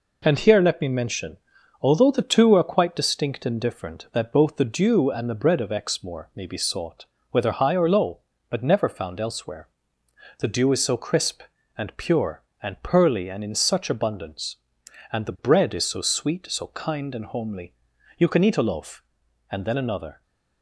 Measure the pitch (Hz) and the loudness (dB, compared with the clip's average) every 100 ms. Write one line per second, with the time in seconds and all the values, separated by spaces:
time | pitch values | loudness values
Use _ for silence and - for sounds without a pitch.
0 | _ _ 160 143 - 214 180 - 139 127 | _ _ 0 4 6 6 4 2 -2 -2
1 | 120 - 80 82 _ _ _ _ 127 156 | -4 -6 -10 -14 _ _ _ _ 2 6
2 | 269 269 - - 226 196 - - 175 - | 4 4 2 4 8 6 4 2 2 0
3 | - - 143 131 127 117 120 - 82 80 | -4 -2 -4 -4 -4 -2 -4 -4 -14 -14
4 | - 120 113 147 151 - 120 - 208 220 | -6 -4 0 4 4 2 -4 0 2 4
5 | 135 117 120 110 143 175 101 104 - - | 2 -2 -6 0 0 0 -2 -6 -6 -8
6 | 92 82 - - 92 92 - 98 82 - | -8 -12 -12 -12 -10 -6 -4 -4 -8 -14
7 | - _ _ 127 143 - 135 180 170 202 | -20 _ _ 0 0 0 0 2 2 2
8 | 104 85 _ _ _ 117 123 202 131 - | 0 -6 _ _ _ -4 0 2 0 -4
9 | 92 90 113 - - 82 - _ _ _ | -8 -6 -8 -8 -12 -14 -16 _ _ _
10 | _ _ - _ 123 120 131 127 - 123 | _ _ -20 _ -4 2 2 2 0 -4
11 | - 160 - - - _ _ - 107 - | 0 -2 -2 -6 -20 _ _ -10 -10 -10
12 | - 165 92 78 _ _ 104 95 - 180 | 0 0 0 -6 _ _ -10 -10 0 4
13 | 170 110 90 98 104 107 - 185 - 117 | 4 0 -6 -8 -6 -4 -2 -2 -4 -4
14 | 110 101 80 - - - _ _ - - | -4 -4 -12 -12 -12 -12 _ _ -20 -20
15 | - 110 107 90 120 175 143 90 - 98 | -8 -6 -6 -4 4 4 4 -2 -6 -4
16 | - - 143 180 - - - - - 147 | -4 -2 -4 -6 -8 -10 -10 -8 -8 -6
17 | 139 123 107 127 110 98 87 _ _ _ | -8 -10 -8 -8 -6 -8 -12 _ _ _
18 | _ _ 170 165 202 185 110 80 - - | _ _ 2 4 4 2 0 -2 -10 -20
19 | _ _ _ _ _ 98 98 135 123 95 | _ _ _ _ _ -8 -4 -4 -4 -6
20 | 82 - _ _ _ _ | -8 -16 _ _ _ _